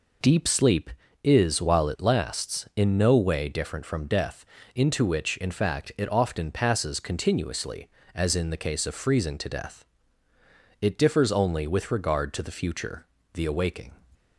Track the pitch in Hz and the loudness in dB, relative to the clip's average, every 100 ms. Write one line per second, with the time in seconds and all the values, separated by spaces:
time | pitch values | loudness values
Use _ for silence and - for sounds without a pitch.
0 | _ _ 127 165 - - 135 82 - - | _ _ 4 4 2 4 4 4 0 -16
1 | _ _ 139 139 85 - 82 85 76 - | _ _ 4 6 6 2 4 4 2 0
2 | 98 123 76 - - - - - 101 98 | 2 2 -2 -8 -8 -8 -6 0 2 4
3 | 110 131 92 76 73 80 80 78 - 82 | 6 6 4 0 -2 -4 -6 -8 -6 -8
4 | 76 101 78 - - - - - 143 143 | -2 -2 -2 -8 -20 -20 -12 0 0 2
5 | 107 78 - - 95 - 98 71 - - | 0 0 -4 -6 -6 -2 -2 -2 -8 -8
6 | 101 107 127 - 80 - 120 113 76 71 | -2 0 0 -2 -6 -2 0 0 -2 -8
7 | - 87 - 180 71 65 65 50 - _ | -6 -2 0 0 -2 -8 -8 -10 -14 _
8 | _ - 90 87 82 80 82 76 - - | _ -2 0 0 -2 -4 -4 -4 -6 -4
9 | 131 135 82 73 - 69 - - _ _ | 0 2 0 -6 -8 -8 -10 -16 _ _
10 | _ _ _ _ _ _ _ _ 104 - | _ _ _ _ _ _ _ _ -2 4
11 | 151 156 123 101 95 80 76 92 - 117 | 2 4 2 2 2 0 -2 -2 -2 -4
12 | 80 76 71 - 76 - 87 - 53 - | 0 -2 -2 -6 -10 -6 -6 -4 -8 -10
13 | _ _ _ - 80 76 90 - - - | _ _ _ -6 -4 0 -2 -4 -18 -20
14 | _ _ _ | _ _ _